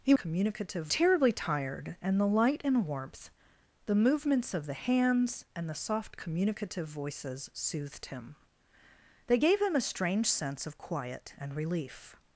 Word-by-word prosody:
He 275 Hz, -, +7 dB
communicative 190 Hz, -, -2 dB
terribly 325 Hz, -, +5 dB
tired, 145 Hz, -1 st, -4 dB
and 190 Hz, +1 st, +1 dB
the 205 Hz, -, +4 dB
light 230 Hz, +8 st, +4 dB
and 255 Hz, -6 st, +3 dB
warmth, 135 Hz, -3 st, -8 dB, 0.6 s
the 205 Hz, -, +1 dB
movements 265 Hz, +2 st, +3 dB
of 160 Hz, -5 st, -3 dB
the 140 Hz, -, -5 dB
hands, 250 Hz, -, +2 dB
and 170 Hz, -2 st, -5 dB
the 155 Hz, -, -6 dB
soft 215 Hz, +6 st, -4 dB
communicative 180 Hz, -1 st, -3 dB
voices 145 Hz, -2 st, -7 dB
soothed 145 Hz, -2 st, -5 dB
him; 125 Hz, +1 st, -12 dB, 0.9 s
they 245 Hz, 0 st, +6 dB
gave 355 Hz, +10 st, +5 dB
him 390 Hz, -7 st, +2 dB
a -, -, +4 dB
strange 195 Hz, +1 st, 0 dB
sense 140 Hz, -4 st, +1 dB
of 150 Hz, -1 st, -10 dB
quiet 130 Hz, -7 st, -7 dB
and 140 Hz, 0 st, -8 dB
relief. 155 Hz, -3 st, -5 dB
185 Hz, 150 wpm, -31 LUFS, 150-245 Hz, 0.9 s, He